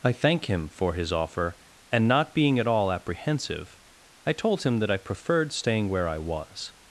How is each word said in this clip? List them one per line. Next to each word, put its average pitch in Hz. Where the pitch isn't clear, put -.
I 127
thank 156
him 85
for 87
his 87
offer, 85
and 113
not 139
being 143
at 117
all 107
apprehensive, 87
I 156
told 208
him 123
that 107
I 98
preferred 156
staying 110
where 92
I 78
was. 80